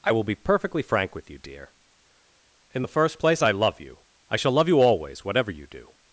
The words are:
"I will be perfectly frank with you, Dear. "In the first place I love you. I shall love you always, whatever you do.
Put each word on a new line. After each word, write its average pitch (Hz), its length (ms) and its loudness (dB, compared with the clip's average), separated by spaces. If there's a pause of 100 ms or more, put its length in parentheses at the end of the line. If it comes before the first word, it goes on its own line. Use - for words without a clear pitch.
"I - 80 0
will 113 120 2
be 104 120 -2
perfectly 190 460 -2
frank 98 320 -2
with - 160 -16
you, 73 80 -18
Dear. 69 340 -18 (1000)
"In 131 100 -4
the 127 60 -4
first 156 320 0
place 160 240 2
I 113 80 4
love 98 300 -2
you. 65 180 -20 (320)
I 110 60 -2
shall 131 160 0
love 160 160 2
you 156 120 4
always, 85 440 2
whatever 104 260 -2
you 73 160 -14
do. - 280 -20 (180)